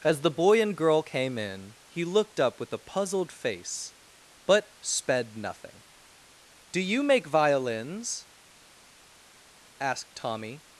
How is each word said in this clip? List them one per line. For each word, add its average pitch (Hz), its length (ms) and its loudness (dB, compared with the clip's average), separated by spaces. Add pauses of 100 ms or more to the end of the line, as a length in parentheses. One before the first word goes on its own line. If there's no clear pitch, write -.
As 151 180 2
the 160 100 2
boy 185 280 4
and 208 160 0
girl 156 280 4
came 131 360 -4
in, 98 380 -8 (120)
he 170 160 -4
looked 196 360 0
up 127 220 2
with 127 120 -8
a 113 60 -6
puzzled 190 540 -4
face - 600 -8 (500)
but 202 340 4
sped 120 560 -2
nothing, 101 480 -12 (880)
"Do 180 100 -2
you 214 220 0
make 262 240 4
violins?" 143 1000 0 (1500)
asked 135 340 -4
Tommy. 113 520 -8 (140)